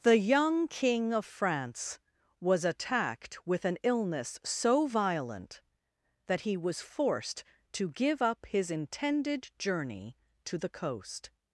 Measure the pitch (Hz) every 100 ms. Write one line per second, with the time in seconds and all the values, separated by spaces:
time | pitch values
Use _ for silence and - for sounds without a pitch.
0 | 240 226 196 277 311 330 330 - 254 233
1 | 226 226 - - 190 147 127 - - -
2 | _ _ _ _ 180 185 170 160 - 247
3 | 151 113 - - - 180 185 175 247 240
4 | 196 151 120 - - - 240 269 302 226
5 | 196 165 123 101 90 - _ _ _ _
6 | _ _ - 185 220 190 175 - - -
7 | 277 123 - - - _ _ - 185 -
8 | 269 302 233 226 - 202 175 160 147 -
9 | 294 294 285 285 - _ 196 180 135 101
10 | 104 - _ _ - 170 - - 165 117
11 | - - - _ _